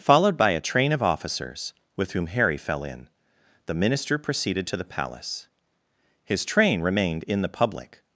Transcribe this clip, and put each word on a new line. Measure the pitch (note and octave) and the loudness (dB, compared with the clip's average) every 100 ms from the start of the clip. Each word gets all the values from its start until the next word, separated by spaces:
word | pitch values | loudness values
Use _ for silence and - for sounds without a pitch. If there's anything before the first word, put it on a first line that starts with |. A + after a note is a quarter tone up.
Followed | - D3 G3+ | 6 6 6
by | E3 G#2+ | 4 2
a | E2 | 2
train | - B2+ C#3 | 0 0 0
of | D3+ | 2
officers, | G2+ D#2 D#2 - B1+ C2 - _ _ | 2 0 -4 -8 -10 -10 -16 _ _
with | - G2 | -4 -2
whom | F#2+ | -2
Harry | D#2+ A2 G#2+ D2 | -2 2 2 0
fell | - D2 | -4 -6
in, | C#2+ B1+ C2 _ _ _ _ _ - | -6 -12 -18 _ _ _ _ _ -6
the | |
minister | E2 G#2 C3+ - D3 | 0 2 0 -2 -4
proceeded | D3 C#3 G#2+ F#2 | -2 -4 -2 -2
to | F#2 G2 | -4 -6
the | - | -6
palace. | - C2+ B1 - - - _ _ _ _ _ _ _ | -6 -6 -8 -12 -12 -14 _ _ _ _ _ _ _
His | _ G2+ | _ -4
train | - - G#3+ G2 | 0 2 4 2
remained | E2+ G2 F#2 D#2+ | 4 4 2 -2
in | - G2+ | -2 -2
the | F#2+ | -2
public | - A#2 D2+ B1 - _ | 0 0 0 -14 -20 _